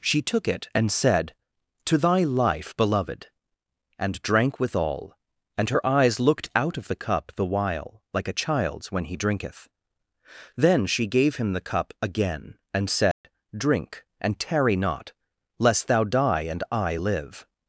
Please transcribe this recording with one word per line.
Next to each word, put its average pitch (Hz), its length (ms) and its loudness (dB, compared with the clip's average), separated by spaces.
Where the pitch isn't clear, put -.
She - 220 0
took - 240 0
it - 260 -2
and 110 200 2
said: 87 400 2
"To 160 100 4
thy 175 260 4
life, 123 540 0
beloved!" 104 500 0
and 98 220 -4
drank 113 360 2
withal, 87 560 -2
and 107 140 0
her 139 140 0
eyes 131 360 2
looked 143 340 2
out 143 220 0
of 107 100 -10
the 95 80 -4
cup - 400 -4
the 101 100 0
while, 90 560 -4
like 95 160 -2
a 95 40 -6
child's 107 600 -4
when 92 100 -2
he 82 140 -6
drinketh. 101 500 -4
Then 143 320 4
she - 180 -2
gave 127 300 2
him 110 160 -2
the 92 160 -4
cup - 340 -2
again 87 580 -4
and 98 160 0
said: - 380 0
"Drink, 107 480 -2
and 104 180 -2
tarry 131 380 2
not, 92 360 -4
lest 113 300 2
thou 113 160 4
die 107 400 0
and 80 280 -4
I 90 260 0
live." 82 520 -4